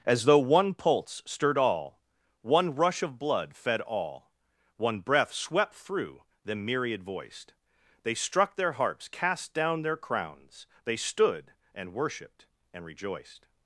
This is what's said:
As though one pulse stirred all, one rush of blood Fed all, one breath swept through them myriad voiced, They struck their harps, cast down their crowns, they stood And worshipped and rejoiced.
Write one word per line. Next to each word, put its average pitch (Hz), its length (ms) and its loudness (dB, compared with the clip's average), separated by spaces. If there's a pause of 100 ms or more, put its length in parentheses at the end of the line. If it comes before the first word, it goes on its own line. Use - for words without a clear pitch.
As 117 220 2
though 147 140 10
one 170 340 4
pulse - 520 0
stirred 143 340 0
all, 85 420 0 (400)
one 156 320 4
rush 170 300 0
of 135 160 -6
blood 113 360 -2
Fed 113 260 -2
all, 82 500 -8 (440)
one 110 260 -2
breath 131 300 2
swept - 440 -2
through 101 480 -8 (200)
them 104 220 -4
myriad 120 380 -4
voiced, 90 500 -12 (480)
They 117 140 -2
struck - 400 0
their 180 160 0
harps, 117 360 -2
cast - 460 -4
down 160 300 0
their 156 140 -2
crowns, 78 680 -6 (200)
they 117 100 -2
stood 110 580 0 (220)
And 92 180 -10
worshipped - 540 -8 (260)
and 87 100 -12
rejoiced. 85 600 -10 (200)